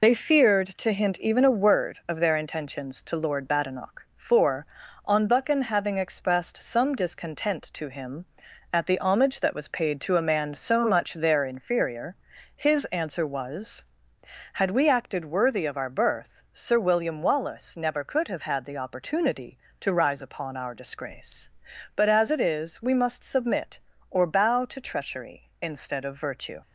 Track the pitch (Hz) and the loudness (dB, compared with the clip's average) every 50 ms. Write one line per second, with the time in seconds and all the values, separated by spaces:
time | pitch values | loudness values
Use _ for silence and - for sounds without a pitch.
0 | 208 233 240 - - - 311 302 269 220 202 190 190 190 - - - 226 202 190 | 8 6 4 4 2 4 6 6 8 8 6 4 2 -2 -6 -4 -2 -2 0 2
1 | 208 196 185 - - 220 220 247 269 269 240 202 190 208 190 143 120 82 - - | 0 0 0 0 -2 0 4 6 6 6 4 6 6 6 6 4 2 -4 -8 -10
2 | _ - 165 160 170 160 156 156 156 151 - 160 151 143 - - 139 135 127 - | _ -6 -2 2 2 2 2 2 0 -4 -4 -6 -6 -6 -6 -8 -6 -4 -4 -4
3 | - - 165 160 156 151 143 143 135 - 147 147 143 139 131 127 - - _ - | -4 -2 -4 -2 0 -2 -2 -2 -2 0 0 0 0 -2 -6 -8 -10 -12 _ -20
4 | - _ _ _ - - 240 226 175 143 131 139 151 _ - - - - - - | -20 _ _ _ 0 4 6 6 6 4 2 -2 -8 _ -20 -20 -20 -20 -20 -12
5 | _ - 202 214 214 208 240 262 269 - 294 277 254 - 220 208 196 208 196 190 | _ 2 2 2 4 4 2 2 4 2 0 0 0 0 0 0 0 0 -2 -2
6 | 190 - - - - 185 175 175 175 - - - - - - 233 254 294 285 233 | -4 -4 -8 -4 0 0 2 2 0 -2 -6 -6 -6 0 2 2 2 2 0 -2
7 | 180 170 - - - 165 151 - - 208 190 139 - - - - 156 139 123 139 | -2 -2 -2 -6 -8 -8 -6 -4 -2 -2 -2 -4 -6 -12 -8 -8 -8 -8 -6 -8
8 | 131 127 135 160 180 _ _ - - - - - _ - - 170 165 - 185 - | -8 -8 -8 -10 -12 _ _ -20 -20 -20 -20 -20 _ -2 -2 -2 2 2 0 2
9 | - 190 196 220 262 269 - - - - - 151 143 - - - 165 151 147 143 | 2 2 4 4 4 2 2 0 -2 -2 -2 -2 -8 -8 -4 -2 -2 -2 -2 -2
10 | - - 185 170 165 160 156 151 151 147 147 - - - 233 233 240 226 196 175 | 0 2 2 2 4 2 0 0 0 -4 -4 -4 0 2 2 2 4 4 2 2
11 | - - - 165 151 160 156 147 139 131 127 131 _ - 240 240 170 131 120 117 | 2 0 -4 0 2 2 4 2 2 -2 -6 -10 _ -2 0 0 0 0 -2 -6
12 | 123 170 185 _ _ _ - - - - _ - - 294 302 285 - - - 175 | -10 -10 -12 _ _ _ -20 -20 -20 -20 _ 0 2 2 2 2 0 -2 -2 -4
13 | 165 156 - - 160 143 139 135 127 127 139 185 220 - - - - _ _ _ | -4 -2 -2 -2 -2 -2 -2 -6 -6 -6 -8 -8 -6 -6 -6 -6 -8 _ _ _
14 | _ _ _ _ - - - - - - - - 196 185 196 254 294 311 262 240 | _ _ _ _ -20 -20 -20 -20 -20 -14 -2 -2 0 2 2 2 4 4 4 2
15 | - - - 180 160 151 151 190 226 262 240 208 160 147 131 139 135 127 131 170 | 0 -2 -6 -6 -4 -2 0 2 2 2 2 0 -2 -2 -2 -4 -6 -4 0 0
16 | 233 214 123 113 - - - - _ _ - - - - 240 233 196 180 175 175 | 0 0 0 -2 -8 -16 -20 -20 _ _ -8 -6 0 2 2 2 4 4 2 2
17 | 170 165 160 151 156 202 269 285 202 143 113 - - - - 170 160 156 - 147 | 2 -2 -4 0 0 2 2 2 -2 -4 -8 -6 -8 -8 -6 -2 -4 -2 -2 -4
18 | 139 - - 294 339 - 202 151 - 156 143 135 123 143 143 139 131 127 - 131 | -6 -2 -2 -2 -2 -2 -6 -8 -4 -4 -4 -4 -4 -6 -8 -8 -8 -8 -8 -12
19 | - - - 339 349 233 - 131 123 120 - _ _ _ _ _ - 202 180 170 | -8 -4 -2 0 0 0 -2 -2 -10 -14 -16 _ _ _ _ _ -2 0 2 2
20 | 165 143 143 139 139 - - - 143 135 131 131 127 123 120 117 123 - - - | 2 2 0 -2 -8 -10 -10 -8 -8 -8 -6 -6 -6 -8 -8 -6 -6 -6 -4 -4
21 | 131 110 - - - - - - - - - - - - - - - - _ - | -6 -12 -12 -10 -4 -4 -2 -2 -4 -8 -16 -20 -20 -20 -18 -18 -20 -8 _ 0
22 | 208 208 214 214 220 214 - 285 220 170 156 151 160 170 - - 220 254 262 254 | 2 4 4 4 4 2 2 2 2 0 0 -2 -4 -6 -8 -4 -2 0 2 2
23 | 247 240 - - - - - 262 240 233 214 151 - - - - _ - _ - | 2 0 -2 -4 -4 -2 -2 0 0 2 0 -2 -2 -6 -16 -20 _ -20 _ -20
24 | - _ - 185 180 165 156 196 208 226 240 247 254 247 - 269 - - - - | -20 _ 0 2 2 2 4 2 2 4 2 0 -2 -4 -8 -12 -10 -6 -6 -6
25 | 131 - - 131 120 110 85 - _ _ _ _ - 165 151 139 - - 147 135 | -6 -6 -10 -10 -10 -12 -16 -20 _ _ _ _ -8 -6 -2 -2 -2 -2 -2 -4
26 | 131 139 139 139 - 143 131 - - - - 78 - _ | -4 -6 -8 -4 -6 -6 -4 -6 -10 -10 -10 -14 -16 _